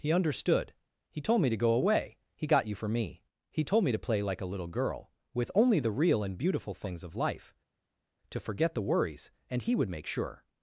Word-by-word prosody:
He 155 0 0
understood. 160 - +2 0.4
He 150 - -6
told 225 +4 +3
me 130 - +4
to 115 +1 +1
go 115 - +5
away; 195 - +2 0.2
he 155 - -4
got - - +5
you 105 - -4
for 105 +2 -5
me. 110 - -2 0.3
He 155 - 0
told 215 +5 +4
me 130 - +3
to 110 - -3
play 110 -4 +1
like 95 -3 -2
a 95 - -5
little 90 -3 -5
girl, - - -3 0.2
with 120 -1 -1
only 220 -3 +6
the 115 -4 0
real 125 -4 +3
and 95 -2 -5
beautiful 180 +8 -1
things 90 -3 -7
of 85 - -11
life; - - -3 0.8
to - - -4
forget 160 +11 -1
the 100 - -2
worries, - - 0 0.2
and 125 -1 -2
he 240 - +2
would 110 - +1
make 75 -4 -8
sure! - - -4
115 Hz, 225 wpm, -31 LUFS, 100-160 Hz, 0.8 s, only